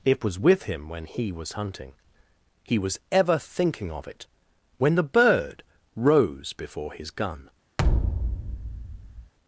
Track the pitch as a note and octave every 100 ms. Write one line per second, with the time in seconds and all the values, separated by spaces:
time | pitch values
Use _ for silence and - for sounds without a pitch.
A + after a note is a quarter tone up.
0 | C3+ B2+ G#2+ F2 C3+ F#3 - D#2 D2+ E2
1 | D#2+ - A2 E2 D#2+ - G#2 - C2+ _
2 | _ _ _ _ _ _ - A2+ F#2+ -
3 | _ F#3+ F3+ D#3 - - F3+ - F2+ D2+
4 | - - - _ _ _ _ _ C#3 E3
5 | D3+ A#3 A#3+ C3 C#2 - _ _ _ A2
6 | B2+ D#3 F#2+ C#2 C#2+ - D2+ - D2+ -
7 | D#2 - G2+ D2+ - _ _ - - -
8 | - - - - - - - - - -
9 | - - - _